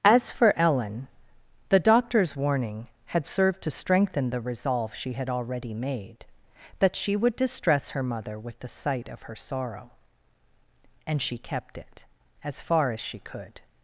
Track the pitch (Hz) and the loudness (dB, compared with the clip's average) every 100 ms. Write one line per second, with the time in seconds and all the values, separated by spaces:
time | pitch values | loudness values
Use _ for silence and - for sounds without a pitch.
0 | 202 247 - - 226 - 170 135 104 107 | 8 6 4 4 4 6 2 2 -2 -6
1 | 135 - - - _ _ _ 190 220 226 | -10 -16 -20 -20 _ _ _ 4 6 4
2 | 247 226 175 139 143 135 117 107 120 _ | 4 2 2 0 0 0 -2 -6 -12 _
3 | - 170 - - 190 190 160 - - 185 | -2 -2 0 2 2 2 -6 -6 2 4
4 | 202 151 127 123 117 120 143 123 110 - | 4 0 -2 -2 -4 -4 -2 -2 -2 -6
5 | 131 120 127 123 120 127 120 107 131 127 | -8 -6 -4 -4 -4 -6 -6 -4 -4 -4
6 | 95 127 - - _ _ - - 190 - | -8 -16 -20 -20 _ _ -20 0 0 2
7 | - 202 233 - 254 - - 143 - 139 | -2 2 0 2 -2 0 2 2 0 -4
8 | 127 117 107 107 117 - 123 - 151 131 | -2 -4 -6 -8 -10 -10 -10 -4 -2 -2
9 | 117 123 - - - 131 123 101 117 _ | -6 -12 -12 -14 -6 -6 -4 -8 -16 _
10 | _ _ _ _ _ _ _ _ _ _ | _ _ _ _ _ _ _ _ _ _
11 | - 151 - 117 - 139 - - - - | -4 -2 -2 -8 -6 -6 -6 -14 -14 -18
12 | - _ _ _ 147 - - 165 135 113 | -20 _ _ _ -10 -10 0 2 2 -2
13 | - 104 - 107 95 - - _ | -6 -10 -12 -12 -12 -18 -20 _